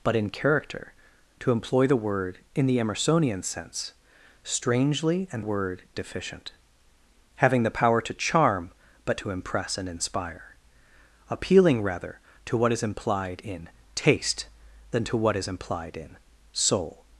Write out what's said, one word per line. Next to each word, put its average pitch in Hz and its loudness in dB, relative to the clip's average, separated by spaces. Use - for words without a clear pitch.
But 113 2
in 107 0
character, - -2
to - 0
employ 127 2
the 139 4
word 101 -2
in 143 2
the 127 2
Emersonian 113 0
sense, - -10
strangely 147 0
and 113 -8
word 98 -4
deficient, - -10
having 127 6
the 107 2
power 117 4
to - -10
charm 104 2
but - -2
to 107 -6
impress 92 -4
and 95 -8
inspire, 87 -8
appealing 160 6
rather 87 -6
to 123 -2
what 117 4
is 117 -2
implied 98 -4
in" 85 -10
taste" - 0
than 113 0
to - -2
what 110 2
is 95 -2
implied 87 -8
in" 80 -14
soul." - -2